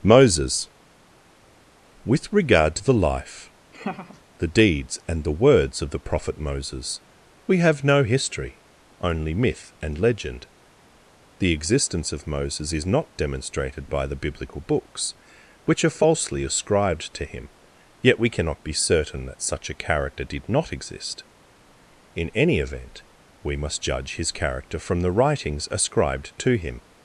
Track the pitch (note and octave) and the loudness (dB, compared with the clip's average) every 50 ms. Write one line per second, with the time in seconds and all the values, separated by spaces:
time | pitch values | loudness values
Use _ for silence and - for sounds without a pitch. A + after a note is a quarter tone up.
0 | - F#2+ A2+ C3 C#3 A2+ E2 D#2+ C2+ C2 - - - - _ _ - _ _ _ | 10 10 10 10 10 8 6 2 0 -2 -2 -4 -6 -8 _ _ -20 _ _ _
1 | _ _ _ _ _ _ _ _ _ _ _ _ _ _ _ _ _ _ _ - | _ _ _ _ _ _ _ _ _ _ _ _ _ _ _ _ _ _ _ -10
2 | - F#2+ B2 E3 - - - G#3 F#3 B2+ G#2 E2 D#2 D#2+ D#2 - - - C3 A2 | -2 0 0 0 0 2 2 2 4 6 6 6 6 4 2 0 2 2 4 4
3 | F2 D2 C2 C2 - - - - - - _ _ _ _ - - - G3+ F3 - | 4 2 0 -2 -6 -10 -18 -20 -20 -20 _ _ _ _ -20 -12 -10 -10 -10 -10
4 | F3+ - - - _ _ _ - F2+ E2 - A2+ A2 G#2 D#2+ C#2 C2 - - - | -16 -18 -20 -20 _ _ _ -4 -4 2 4 6 6 6 4 0 -4 -8 -12 -10
5 | _ - E2 D#2+ D2 D#2+ D2+ D#2+ A#2 D3 C3+ F2+ C#2 C2+ - - - C#2 - D2 | _ -6 -4 -2 -2 -2 0 4 6 6 6 6 4 2 -2 -8 -8 -6 -6 -8
6 | _ - - D2+ - - - - D#2 C#2+ C#2+ C#2 C2+ - - B1+ B1 - - - | _ -4 -6 -4 -4 -6 -8 -6 -6 -6 -6 -6 -8 -10 -12 -10 -10 -10 -12 -12
7 | _ _ _ _ _ _ _ _ _ - F#3+ F3+ E3+ E3 D#3 C#3+ C#3 C#3 C#3+ C#3+ | _ _ _ _ _ _ _ _ _ 0 2 4 4 4 2 4 2 4 4 4
8 | C3+ F#2+ A#2+ C3+ - - - D#2 C2 A#1+ - _ _ _ _ _ _ _ - _ | 4 2 2 0 0 -4 -6 -8 -10 -10 -12 _ _ _ _ _ _ _ -14 _
9 | - F2 E2 D#2+ D#2 D#2+ D#2+ G2 B2+ A2 - - - - - - - D#2 D2 D#2 | -2 -2 0 0 -2 -2 0 0 0 0 0 -2 -12 -20 -16 -10 -8 -8 -4 0
10 | G2 A#2+ A#2+ F#2+ - - B1 A#1 - _ _ _ _ _ _ _ _ _ _ _ | 0 0 0 0 -8 -12 -12 -12 -18 _ _ _ _ _ _ _ _ _ _ _
11 | _ _ _ _ _ _ _ _ G2+ F2 E2 D2 D2+ D#2 A2+ C#3 - - - E2+ | _ _ _ _ _ _ _ _ 0 2 2 0 0 0 2 2 2 0 -4 -4
12 | D2+ - - D2 - D#2+ D2 C#2 C#2+ C#2+ - - D2+ D2+ E2 D#2 D2+ F#2+ G#2 D3+ | -4 -4 -8 -8 -6 -4 -4 -4 -4 -4 -6 -6 -6 -4 -4 -4 0 0 0 0
13 | D#3+ - _ - D#2 C#2+ C2+ C2+ - - - - C2+ C2 - - C2+ C2+ C#2 C#2 | 0 -4 _ -6 -4 -4 -4 -6 -8 -8 -6 -6 -6 -6 -8 -12 -10 -6 -4 -4
14 | C2+ C#2 C#2 C#2 - D2+ D2 - - - - C#2+ - - A2+ - - - _ - | -4 -4 -6 -6 -6 -8 -6 -8 -12 -12 -12 -14 -4 -2 -2 -2 -2 -6 _ -8
15 | - - - - - - - - - - - _ _ - D#3+ - - D#3+ - - | -8 -8 -10 -14 -20 -20 -20 -20 -20 -20 -20 _ _ 0 0 2 2 0 2 4
16 | D#3 D#3+ D#3+ - - - - C#2 C#2 C2 - - - - G#2 G2+ G2+ F#2+ E2 D#2+ | 4 4 4 2 -2 -4 -4 -4 -4 -4 -4 -6 -2 2 2 2 2 2 0 -2
17 | - - - - D#2+ - - B1 A#1+ - _ _ - _ _ _ _ _ _ _ | -6 -12 -10 -10 -10 -10 -10 -14 -14 -16 _ _ -20 _ _ _ _ _ _ _
18 | - B2 A#2+ - A#2+ A#2 - - F2 D#2+ C#2+ - _ D#2 D2+ - - - F#2 D#2+ | 4 4 4 6 2 0 0 0 -2 -2 -2 -4 _ -8 -4 -4 0 2 2 2
19 | D2+ - - C2+ C2 C2 - - - - D2 C#2+ - - - - - - E2+ D2 | 2 -2 -8 -12 -12 -12 -12 -10 -6 -6 -6 -6 -8 -12 -12 -10 -4 -2 -2 0
20 | C#2 C#2+ - - C2+ - D2 C#2+ - - - D3 E3 - - C2 - - - - | -2 -4 -6 -10 -10 -8 -8 -10 -6 -2 -2 -2 -2 -2 -10 -12 -10 -14 -14 -12
21 | - - - - - _ _ _ _ _ _ _ _ _ _ _ _ _ _ _ | -12 -12 -12 -14 -16 _ _ _ _ _ _ _ _ _ _ _ _ _ _ _
22 | _ _ _ - E2+ D#2 - G#2+ C#3+ F3 C3+ E2 C#2 C2 C2+ B1 B1 B1 - - | _ _ _ -6 -6 -2 0 0 2 2 2 0 0 -2 -6 -12 -14 -16 -20 -20
23 | - _ _ _ _ - - _ - D2 C#2+ C#2+ D2 D2 - - - - C2+ C2 | -20 _ _ _ _ -20 -20 _ -6 -4 -4 -4 -4 -6 -6 -4 -4 -4 -4 -4
24 | C2+ - - - E2 - - - - C#2+ B1+ C2 - - - D#2+ - - F#2 F2 | -6 -8 -6 -6 -6 -6 -4 -4 -4 -4 -4 -6 -8 -8 -10 -10 -2 -2 0 0
25 | F2 F2+ F2+ G#2+ C3 D3 D3+ - - D#2 D2 D2 - - - - - - - A#2 | 2 2 2 2 2 2 2 -2 -4 -6 -6 -6 -6 -6 -2 -2 -2 0 2 2
26 | F#2 C#2+ C2+ C#2 C#2+ - - - - C3 B2 G#2 E2 C2+ B1 A#1+ _ _ _ _ | 2 2 0 -4 -8 -12 -14 -2 0 0 2 2 -2 -6 -10 -10 _ _ _ _